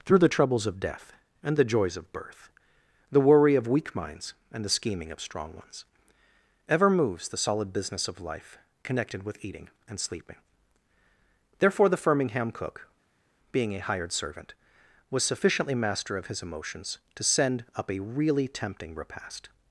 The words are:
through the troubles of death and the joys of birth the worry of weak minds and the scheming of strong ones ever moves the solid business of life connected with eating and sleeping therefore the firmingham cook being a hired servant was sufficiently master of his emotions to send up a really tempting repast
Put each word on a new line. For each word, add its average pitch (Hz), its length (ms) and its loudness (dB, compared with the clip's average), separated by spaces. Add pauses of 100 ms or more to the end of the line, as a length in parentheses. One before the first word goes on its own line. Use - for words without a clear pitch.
through 185 140 8
the 165 100 8
troubles 127 360 2
of 95 140 -4
death 85 340 -8 (300)
and 151 140 0
the 143 80 6
joys 104 300 0
of 82 160 -12
birth - 380 -14 (600)
the 139 100 6
worry 147 340 8
of 117 120 0
weak 139 280 -2
minds 80 380 -10 (180)
and 113 140 -8
the 98 40 -4
scheming 90 420 -4
of 76 100 -14
strong 80 320 -10
ones - 300 -18 (880)
ever 170 180 6
moves 147 400 2
the - 80 -8
solid 104 360 -2
business 98 360 -4
of 92 120 -12
life 82 380 -12 (240)
connected 110 420 -4
with 104 200 -8
eating 80 240 -12 (200)
and 101 120 -10
sleeping - 360 -10 (1200)
therefore 196 320 6
the 180 80 2
firmingham 123 560 0
cook - 340 -10 (640)
being 110 240 0
a 98 60 -8
hired 90 300 -4
servant - 420 -8 (580)
was 131 120 0
sufficiently 139 520 2
master 104 420 -2
of 90 80 -8
his - 160 -8
emotions 85 560 -10 (160)
to - 100 -10
send 127 400 2 (120)
up - 140 -6
a 95 100 -4
really 139 480 0
tempting 87 480 -8
repast - 540 -14 (220)